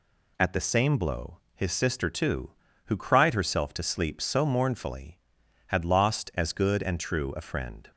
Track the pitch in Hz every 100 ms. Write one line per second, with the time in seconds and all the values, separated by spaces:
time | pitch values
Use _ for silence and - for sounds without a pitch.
0 | _ _ _ - - 95 - 117 135 139
1 | 80 60 64 82 _ _ 95 - 127 -
2 | 85 - 120 71 64 _ _ _ - 101
3 | - 127 160 113 90 87 73 - 85 -
4 | 80 - - 131 151 123 131 120 73 65
5 | 71 - _ _ _ _ _ 92 85 92
6 | 104 - - - 82 - 98 101 - 87
7 | - 82 69 78 - 76 62 53 53